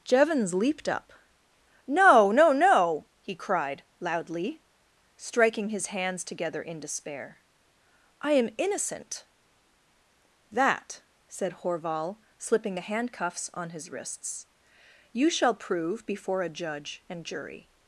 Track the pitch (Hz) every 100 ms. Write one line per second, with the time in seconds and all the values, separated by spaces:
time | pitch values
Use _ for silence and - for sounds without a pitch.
0 | - 254 302 302 196 180 247 311 - 147
1 | _ - _ _ _ _ _ _ - 311
2 | 381 254 202 233 330 269 359 226 175 156
3 | - _ - 185 - 180 139 143 _ _
4 | 175 165 160 170 196 320 _ _ _ _
5 | _ _ - 240 226 226 208 208 - 202
6 | 185 185 - 175 165 151 151 165 151 -
7 | - 139 117 - _ _ _ _ _ _
8 | _ _ 294 294 226 - 370 381 - -
9 | - - - _ _ _ _ _ _ _
10 | _ _ _ _ _ 208 262 156 - -
11 | _ _ _ - 185 170 180 170 165 160
12 | 160 208 _ _ - 220 220 180 180 214
13 | 240 - 175 - - - 170 170 175 131
14 | - - - - - _ _ _ - _
15 | _ 233 311 - 254 202 - 175 165 -
16 | - 202 - 190 170 151 170 147 147 -
17 | _ 175 156 185 131 - _ _